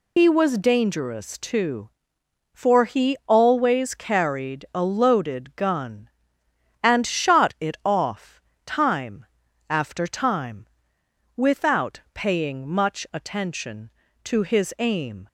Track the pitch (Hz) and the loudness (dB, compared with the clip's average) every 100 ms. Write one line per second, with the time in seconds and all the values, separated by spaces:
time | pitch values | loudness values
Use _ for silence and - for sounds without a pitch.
0 | _ 339 339 311 311 240 240 247 220 160 | _ 4 4 4 2 2 2 2 0 -2
1 | 127 113 - - - 233 175 117 104 _ | -6 -8 -12 -14 -4 -2 -2 -6 -10 _
2 | _ _ _ _ _ _ 254 247 233 277 | _ _ _ _ _ _ 4 4 4 0
3 | 254 269 - 220 233 247 247 247 262 - | 0 -2 2 6 6 4 2 0 -2 -8
4 | - 202 156 135 135 135 - 180 180 202 | -2 0 0 -4 -8 -10 -8 -4 -2 2
5 | 247 226 156 127 127 - 196 170 127 104 | 4 4 0 -8 -12 -4 -2 -2 -6 -12
6 | 107 _ _ _ _ _ _ _ 226 240 | -20 _ _ _ _ _ _ _ 2 2
7 | 233 - - 330 208 - 156 - - 202 | 0 -2 4 4 4 0 -8 -4 -2 0
8 | 135 107 - _ _ _ - - 285 165 | 0 -4 -16 _ _ _ -8 0 0 0
9 | 123 101 - _ _ _ _ 156 151 - | -6 -14 -20 _ _ _ _ -2 -2 -6
10 | 170 - 269 185 123 104 - _ _ _ | -6 -2 -2 -2 -6 -12 -18 _ _ _
11 | _ _ _ - 269 277 311 226 123 - | _ _ _ -2 0 2 0 0 -2 -10
12 | _ - 214 175 151 135 135 185 196 - | _ -6 -2 -2 -2 -6 -4 -2 -2 -4
13 | - 160 - 208 190 - 123 107 110 _ | -12 -12 -8 -6 -6 -8 -10 -12 -16 _
14 | _ _ - 233 190 220 185 - 233 196 | _ _ -4 -2 2 0 0 -4 -2 -2
15 | 131 101 101 | -6 -10 -16